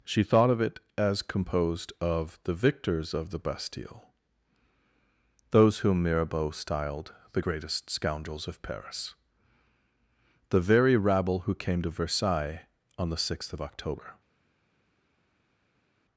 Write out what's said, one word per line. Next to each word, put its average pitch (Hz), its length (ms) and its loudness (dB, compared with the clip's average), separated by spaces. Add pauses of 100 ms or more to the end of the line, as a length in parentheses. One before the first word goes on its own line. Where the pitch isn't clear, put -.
She - 200 2
thought 117 260 6
of 117 120 2
it 113 180 -2 (180)
as 101 240 0
composed 87 800 -2
of 82 420 -2
the 90 100 -2
victors 87 600 0
of 82 160 -4
the 90 100 -8
Bastille, - 720 -10 (1400)
those 110 280 8
whom 95 220 2
Mirabeau 82 500 0
styled 73 640 -6 (200)
the 95 80 0
greatest 82 520 -6
scoundrels 78 560 -6
of - 160 -12
Paris; - 540 -12 (1300)
the 95 100 4
very 120 360 6
rabble 95 440 2
who 98 140 -2
came 87 280 -2
to 85 80 -2
Versailles 82 760 -2 (300)
on 90 120 -4
the 82 80 -4
sixth - 360 -6
of 76 80 -10
October. - 540 -8 (2000)